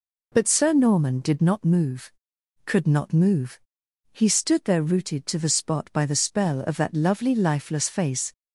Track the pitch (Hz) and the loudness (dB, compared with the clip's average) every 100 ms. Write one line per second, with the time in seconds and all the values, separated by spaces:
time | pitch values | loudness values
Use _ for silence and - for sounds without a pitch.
0 | _ _ _ 233 214 - 302 294 247 190 | _ _ _ 0 0 0 2 4 4 4
1 | 139 127 143 147 165 208 165 175 147 127 | 2 -2 -2 2 2 2 0 2 0 -6
2 | - _ _ _ _ _ - 202 156 147 | -14 _ _ _ _ _ -4 0 2 0
3 | - 160 185 175 127 - _ _ _ _ | 2 2 2 0 -4 -12 _ _ _ _
4 | _ - 220 - - 320 - 170 151 180 | _ -2 0 0 0 0 2 0 2 -2
5 | - 147 - 165 160 - - 151 - 156 | -2 -8 -6 -4 -2 -2 -2 -4 -2 -2
6 | 147 143 - 208 190 147 - 156 151 156 | -2 -2 -2 -2 -2 -2 -4 -4 -2 0
7 | 165 202 247 240 175 147 - 151 - - | 0 0 -2 0 0 0 -4 -4 -4 -2
8 | 156 127 - _ _ | -2 -4 -8 _ _